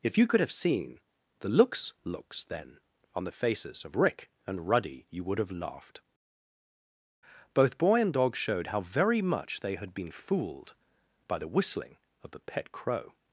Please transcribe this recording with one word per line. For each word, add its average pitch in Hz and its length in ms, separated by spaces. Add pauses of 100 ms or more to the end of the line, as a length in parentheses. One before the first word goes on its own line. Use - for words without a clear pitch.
If 113 140
you 233 80
could 233 140
have 175 120
seen 87 480 (420)
the 98 80
looks 208 440 (100)
looks, - 400
then, 71 340 (360)
on 92 100
the 87 140
faces - 480
of 80 120
Rick - 340 (180)
and 92 220
Ruddy 80 400
you 87 160
would 98 140
have 98 120
laughed. 80 500 (1500)
Both 131 240
boy 214 240
and 196 120
dog 127 240
showed 90 300
how 107 120
very 156 420
much 165 380
they 98 160
had 92 180
been 87 180
fooled 87 640 (520)
by 87 100
the 80 100
whistling 67 500 (260)
of - 80
the - 80
pet - 320
crow. - 420 (200)